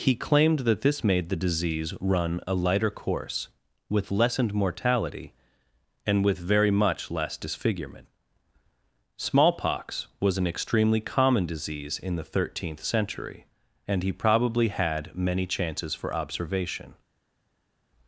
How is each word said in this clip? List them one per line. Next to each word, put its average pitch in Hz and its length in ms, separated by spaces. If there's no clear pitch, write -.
He 131 120
claimed 151 500
that 113 160
this 143 240
made 90 260
the 87 140
disease 80 560
run 87 480
a 95 80
lighter 92 340
course, - 600
with 101 240
lessened 110 420
mortality, 92 800
and 101 180
with 95 140
very 104 320
much 101 400
less 80 260
disfigurement. 78 680
Smallpox - 880
was 98 180
an 90 80
extremely 110 540
common 127 460
disease 76 520
in 90 160
the 80 80
Thirteenth 82 640
Century, 98 600
and 95 160
he 95 80
probably 117 560
had 80 480
many 90 300
chances 82 480
for - 200
observation. 85 800